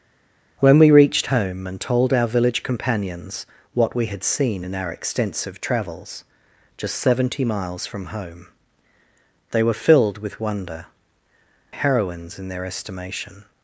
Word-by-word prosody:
When 135 Hz, +1 st, +8 dB
we 155 Hz, -1 st, +9 dB
reached 145 Hz, -1 st, +7 dB
home 95 Hz, -7 st, -1 dB
and 95 Hz, 0 st, -8 dB
told 125 Hz, +1 st, +1 dB
our 120 Hz, -2 st, +3 dB
village 120 Hz, 0 st, +1 dB
companions 105 Hz, -8 st, -4 dB, 0.3 s
what 115 Hz, -1 st, +1 dB
we 120 Hz, -2 st, 0 dB
had 100 Hz, -2 st, -7 dB
seen 110 Hz, -10 st, 0 dB
in 90 Hz, +1 st, -8 dB
our 95 Hz, -3 st, -4 dB
extensive -, -, -4 dB
travels -, -, -5 dB, 0.5 s
(just -, -, -5 dB
seventy 130 Hz, +1 st, +1 dB
miles 95 Hz, -6 st, -4 dB
from 95 Hz, -3 st, -9 dB
home) 90 Hz, -2 st, -10 dB, 1.0 s
they 115 Hz, -, +2 dB
were 115 Hz, 0 st, +2 dB
filled 115 Hz, -4 st, +5 dB
with 105 Hz, -1 st, -9 dB
wonder, 95 Hz, -7 st, -6 dB, 0.8 s
heroines 95 Hz, -11 st, -2 dB
in 95 Hz, -, -9 dB
their 90 Hz, 0 st, -7 dB
estimation. 95 Hz, +1 st, -8 dB
105 Hz, 135 wpm, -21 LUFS, 95-125 Hz, 1.0 s, we